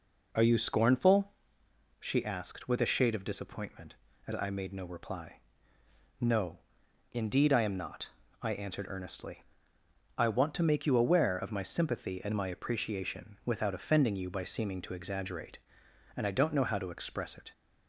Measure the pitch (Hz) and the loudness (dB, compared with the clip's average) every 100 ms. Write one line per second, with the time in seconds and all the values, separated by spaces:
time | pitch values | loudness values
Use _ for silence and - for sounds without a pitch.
0 | _ _ _ - 117 117 - 107 117 127 | _ _ _ 2 4 4 4 4 4 6
1 | 185 196 196 _ _ _ _ _ _ _ | 6 4 2 _ _ _ _ _ _ _
2 | - 123 110 92 - - - 123 117 - | -2 -2 -2 -6 -6 -10 -4 0 0 2
3 | 123 107 95 - - - 104 - 80 - | 0 0 -4 -6 -6 -8 -10 -12 -18 -20
4 | _ _ - 107 101 98 95 98 90 87 | _ _ -8 -4 -4 -4 -4 -6 -8 -10
5 | - 90 80 - _ _ _ _ _ _ | -8 -8 -10 -18 _ _ _ _ _ _
6 | _ _ 120 113 90 87 _ _ _ _ | _ _ 2 2 0 -8 _ _ _ _
7 | _ 123 110 131 147 127 107 95 80 - | _ -4 0 4 4 4 2 -2 -6 -10
8 | - _ _ _ 113 104 101 98 98 95 | -14 _ _ _ -6 -4 -6 -6 -6 -8
9 | 92 - 95 87 _ _ _ _ _ _ | -8 -8 -10 -12 _ _ _ _ _ _
10 | _ - 117 104 151 - 165 147 156 127 | _ 0 2 4 0 2 2 4 4 4
11 | 120 175 113 92 101 104 95 - - 120 | 6 6 4 0 -2 -4 -2 0 0 0
12 | - 92 104 107 95 90 - 117 - 98 | -4 -4 -2 0 -2 -4 -4 -4 -2 -4
13 | 92 95 - 101 - 110 104 92 - 156 | -4 -8 -12 -8 -4 0 -2 -4 2 4
14 | 123 98 92 92 90 - 107 92 - 92 | 4 2 -2 -4 -2 -2 -2 -4 -6 -8
15 | 92 98 92 87 - - _ - _ _ | -4 -6 -4 -8 -10 -18 _ -20 _ _
16 | _ - 104 98 156 156 117 101 95 85 | _ -4 -2 2 2 2 0 -2 -4 -6
17 | - - 90 - - _ _ _ | -6 -6 -6 -8 -10 _ _ _